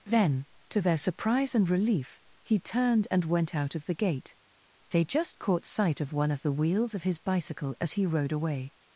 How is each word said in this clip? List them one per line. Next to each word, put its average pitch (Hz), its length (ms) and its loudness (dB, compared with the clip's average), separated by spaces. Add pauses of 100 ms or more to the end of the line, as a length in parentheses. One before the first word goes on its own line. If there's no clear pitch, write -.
Then, 170 420 2 (240)
to 208 120 0
their 165 160 4
surprise 254 580 0
and 196 140 4
relief, 180 520 0 (220)
he 208 160 0
turned 240 520 0
and 180 140 2
went 165 300 0
out 143 200 -2
of 151 100 -6
the 175 80 -4
gate! 160 420 -4 (540)
They 170 160 2
just 320 340 -2
caught 180 240 0
sight 180 380 0
of 143 100 -4
one 147 200 0
of 139 100 -4
the 147 100 0
wheels 170 420 0
of 185 100 -6
his 180 160 -2
bicycle 165 600 -2
as - 140 -2
he 202 120 0
rode 151 260 0
away. 151 420 -4 (220)